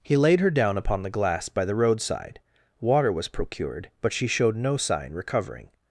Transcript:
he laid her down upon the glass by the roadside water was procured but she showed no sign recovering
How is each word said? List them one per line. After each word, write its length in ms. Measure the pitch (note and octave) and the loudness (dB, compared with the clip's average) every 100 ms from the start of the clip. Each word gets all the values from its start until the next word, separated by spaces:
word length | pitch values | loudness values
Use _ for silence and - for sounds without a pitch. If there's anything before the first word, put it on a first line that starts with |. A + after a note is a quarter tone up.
he 120 | - | 2
laid 240 | C#3+ D3+ F3+ | 2 4 4
her 120 | F#3+ | 4
down 260 | C#3+ G#2+ G2 | 2 2 2
upon 240 | - G2 | 0 -2
the 80 | G2 | -2
glass 400 | G#2 G2 E2+ - | -2 0 0 -2
by 160 | - | -2
the 100 | F#2 | 0
roadside 640 | G#2+ A#2 A2 - - - - _ _ _ _ | 2 4 2 0 -6 -8 -18 _ _ _ _
water 320 | A2+ C#3+ C3 | 2 4 2
was 160 | E2 - | 0 -4
procured 640 | - D2+ - D2 C2+ - _ | -4 -6 -4 -6 -6 -12 _
but 120 | A2+ | -4
she 140 | - A#2+ | -2 -2
showed 280 | - A#2 | 2 2
no 220 | A2 C3 C#3+ | 2 -2 -2
sign 360 | - D#2+ C2+ | -2 -2 -4
recovering 580 | D#2+ - B2 D#2 A#1 A1 _ _ | -10 -4 -4 -4 -12 -16 _ _